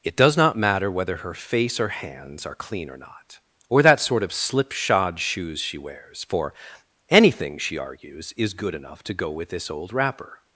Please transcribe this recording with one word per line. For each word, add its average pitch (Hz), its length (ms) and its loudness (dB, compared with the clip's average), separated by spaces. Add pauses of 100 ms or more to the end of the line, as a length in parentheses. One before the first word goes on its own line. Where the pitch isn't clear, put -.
It - 140 -4
does 147 180 6
not 160 220 4
matter 101 320 2
whether 92 280 -2
her 87 160 -8
face - 460 -2
or 110 100 0
hands 69 560 -12
are 71 100 -10
clean 85 340 -8
or 65 80 -16
not, - 420 -20 (300)
or 135 140 6
that 151 160 10
sort 113 240 0
of 92 100 -4
slipshod 98 880 0
shoes 82 400 -4
she - 180 -8
wears, 71 460 -14
for 80 300 -2 (560)
"anything," 139 480 6
she 78 200 -6
argues, 69 580 -12
"is 107 180 0
good 92 200 -6
enough 69 300 -14
to 107 100 -8
go 90 160 -4
with 80 200 -8
this 90 200 -8
old 85 240 -8
wrapper." 131 480 -6 (140)